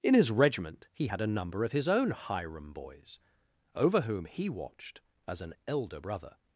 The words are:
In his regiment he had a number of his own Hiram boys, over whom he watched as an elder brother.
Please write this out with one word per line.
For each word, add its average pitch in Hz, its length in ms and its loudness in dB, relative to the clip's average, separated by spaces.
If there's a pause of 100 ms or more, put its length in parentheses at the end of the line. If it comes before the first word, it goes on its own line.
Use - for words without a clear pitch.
In 262 100 6
his 185 180 8
regiment 107 640 2
he - 140 -2
had 98 160 -2
a 107 40 2
number 98 380 0
of 117 80 -2
his 143 160 0
own 220 220 2
Hiram 80 600 -6
boys, 69 480 -14 (560)
over 170 260 4
whom 104 240 -2
he 196 240 -4
watched - 520 -10 (260)
as 90 140 -6
an 82 120 -10 (140)
elder 120 320 -4
brother. 90 400 -8 (200)